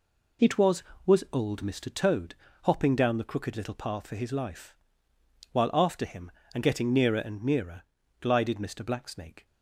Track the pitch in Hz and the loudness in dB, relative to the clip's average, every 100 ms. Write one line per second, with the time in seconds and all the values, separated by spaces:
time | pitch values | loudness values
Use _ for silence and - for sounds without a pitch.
0 | _ _ _ _ 233 - 196 180 - - | _ _ _ _ 4 6 4 2 -6 -6
1 | - 190 - 131 107 104 101 - - - | 4 4 4 -4 -2 -4 -6 -6 -10 0
2 | 196 135 85 - - _ - 170 143 127 | 0 0 -4 -16 -20 _ 0 2 2 2
3 | 123 113 110 135 - 110 101 104 - 104 | 2 0 -4 -6 -6 -8 -10 -8 -6 -6
4 | - 104 120 135 120 85 - _ _ _ | -8 -8 -6 -4 -6 -12 -20 _ _ _
5 | _ _ _ _ - 127 117 151 180 - | _ _ _ _ -4 0 2 4 2 0
6 | 110 - 87 _ _ 120 135 - 120 131 | -10 -8 -16 _ _ 0 0 2 2 4
7 | 123 110 110 104 120 147 87 87 _ _ | 4 2 -4 -6 -2 -2 -4 -14 _ _
8 | _ _ 123 120 117 104 101 - 110 123 | _ _ 2 2 2 -4 -6 -8 -8 -8
9 | - - 82 - _ _ | -8 -16 -16 -20 _ _